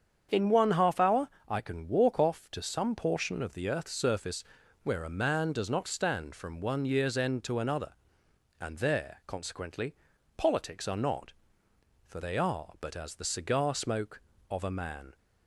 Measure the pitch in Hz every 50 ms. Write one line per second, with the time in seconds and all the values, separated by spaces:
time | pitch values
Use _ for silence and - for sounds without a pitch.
0 | _ _ _ _ _ _ 220 196 196 202 220 226 220 220 196 165 185 180 - -
1 | 180 190 214 254 285 - - - _ - 110 107 - - 87 85 82 82 113 175
2 | 240 247 - - 151 165 165 - - - - 87 - - - 156 190 240 233 -
3 | - 165 165 165 - - 185 170 135 101 - 90 90 98 131 170 160 - - -
4 | - 127 113 101 - 92 87 - - - - - _ _ _ _ _ 156 113 87
5 | 80 80 85 92 120 139 151 156 160 160 147 123 101 92 131 180 196 - - -
6 | 202 175 139 90 78 73 - - - 85 85 82 92 117 135 139 139 131 135 135
7 | 135 135 117 131 127 131 131 123 - - 120 117 113 131 147 147 95 - - _
8 | _ _ _ _ _ _ _ _ _ _ _ _ 82 80 80 80 110 147 156 110
9 | 69 - - - _ - - 90 85 - - - 90 87 - - 110 147 - _
10 | _ _ _ _ _ _ _ - - 320 262 - - - - 95 - 107 95 98
11 | 123 143 92 - - - - _ _ _ _ _ _ _ _ _ _ _ _ _
12 | _ _ - 87 85 87 90 120 175 185 123 82 78 - - - - 78 - 87
13 | 78 76 - - - - - - 82 - 123 135 143 147 135 - - 123 113 110
14 | 107 - - - _ _ _ _ - _ 98 92 90 95 92 92 87 82 78 71
15 | 67 67 - _ _ _ _ _ _